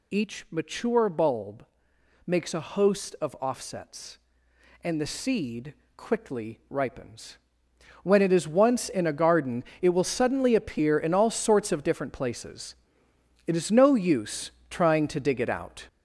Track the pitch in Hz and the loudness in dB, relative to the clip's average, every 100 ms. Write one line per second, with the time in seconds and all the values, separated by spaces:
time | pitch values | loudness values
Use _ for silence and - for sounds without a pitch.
0 | _ 196 214 - - 160 156 - 240 240 | _ -6 -6 -10 -8 -8 -8 -6 0 2
1 | 214 160 156 117 101 104 - _ _ _ | 2 2 0 0 -8 -14 -20 _ _ _
2 | _ _ - 175 - 170 - 202 202 196 | _ _ -2 -2 -2 -8 -6 2 2 2
3 | - - 147 - 131 131 - 110 87 - | -8 -8 -8 -4 -6 -6 -10 -14 -14 -18
4 | - - _ _ _ _ _ _ 175 160 | -20 -20 _ _ _ _ _ _ -6 -4
5 | 147 - 254 254 127 117 139 - _ - | -6 -6 -4 -4 -4 -8 -14 -20 _ -20
6 | - 220 - 123 110 117 _ 135 131 - | -4 -4 -2 -8 -8 -12 _ -4 -4 -6
7 | 95 110 - - _ _ _ _ - - | -20 -20 -20 -20 _ _ _ _ -20 -12
8 | 175 202 196 180 151 160 226 247 - 190 | 2 4 6 4 2 4 4 4 -2 -2
9 | 170 147 165 170 135 120 - - 180 175 | -2 2 4 4 2 -6 -8 0 2 2
10 | 175 - 254 269 254 220 - - 151 151 | -2 0 0 2 2 2 0 -2 2 2
11 | 160 185 220 - - 208 202 156 165 156 | 2 2 2 0 2 2 2 -2 -2 -2
12 | 135 - 127 113 - - - - _ _ | -6 -6 -6 -6 -14 -16 -18 -20 _ _
13 | _ _ _ _ - 165 - 226 277 254 | _ _ _ _ -4 -4 2 6 6 6
14 | 180 131 107 - - _ _ - 170 156 | 2 0 -2 -10 -12 _ _ 0 2 2
15 | 151 151 127 123 113 95 92 - - _ | 0 -2 -2 -2 -2 -4 -8 -16 -20 _